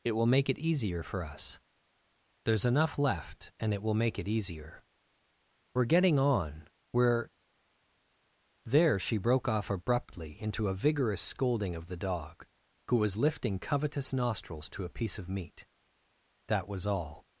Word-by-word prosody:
It 115 Hz, -, 0 dB
will 115 Hz, +1 st, +2 dB
make 135 Hz, +3 st, +4 dB
it 135 Hz, -, +2 dB
easier 125 Hz, -, -1 dB
for 90 Hz, +1 st, -5 dB
us. 75 Hz, -1 st, -7 dB, 0.8 s
There's 110 Hz, -1 st, +3 dB
enough 150 Hz, +6 st, +3 dB
left 135 Hz, -, -2 dB
and 110 Hz, -1 st, 0 dB
it 100 Hz, 0 st, -2 dB
will 110 Hz, -1 st, +1 dB
make 115 Hz, +1 st, +1 dB
it -, -, -5 dB
easier. 90 Hz, -8 st, -3 dB, 0.9 s
We're 125 Hz, -2 st, +2 dB
getting 175 Hz, -2 st, +6 dB
on 85 Hz, -, +1 dB, 0.2 s
we're" 120 Hz, -1 st, +3 dB, 1.4 s
There 145 Hz, -2 st, +4 dB
she 110 Hz, +4 st, 0 dB
broke 125 Hz, +6 st, +2 dB
off 110 Hz, -3 st, 0 dB
abruptly 90 Hz, -6 st, -3 dB
into 110 Hz, 0 st, -2 dB
a 95 Hz, -, 0 dB
vigorous 120 Hz, -, +1 dB
scolding 115 Hz, -9 st, +2 dB
of 80 Hz, 0 st, -8 dB
the 90 Hz, +1 st, -7 dB
dog, 85 Hz, -3 st, -5 dB, 0.4 s
who 125 Hz, -, +4 dB
was 105 Hz, -3 st, +2 dB
lifting 120 Hz, -6 st, 0 dB
covetous 145 Hz, +1 st, 0 dB
nostrils 110 Hz, -, -1 dB
to 95 Hz, -, -4 dB
a 90 Hz, -, -6 dB
piece 115 Hz, -1 st, -1 dB
of 95 Hz, -3 st, -9 dB
meat. 95 Hz, -3 st, -7 dB, 0.8 s
That -, -, 0 dB
was 100 Hz, -2 st, -4 dB
all. 85 Hz, -7 st, -3 dB
110 Hz, 155 wpm, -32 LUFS, 95-125 Hz, 1.4 s, getting